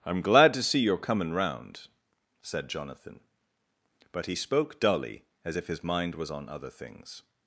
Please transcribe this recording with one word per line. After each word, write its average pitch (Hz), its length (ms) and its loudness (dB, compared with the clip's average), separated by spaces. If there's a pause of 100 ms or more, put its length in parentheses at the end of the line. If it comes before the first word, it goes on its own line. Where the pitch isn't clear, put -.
"I'm 90 180 -2
glad 123 340 8
to 127 80 -4
see - 160 0
you're 101 180 2
comin' 90 360 -2
round," 64 540 -4 (540)
said - 280 -6
Jonathan, - 500 -10 (920)
but 87 140 -4
he 90 80 -2
spoke 143 440 -2
dully 71 460 0 (180)
as 85 140 -4
if 90 120 -4
his 82 140 -6
mind 87 340 -2
was 80 140 -6
on 73 180 -10
other 69 220 -12
things. - 540 -18 (220)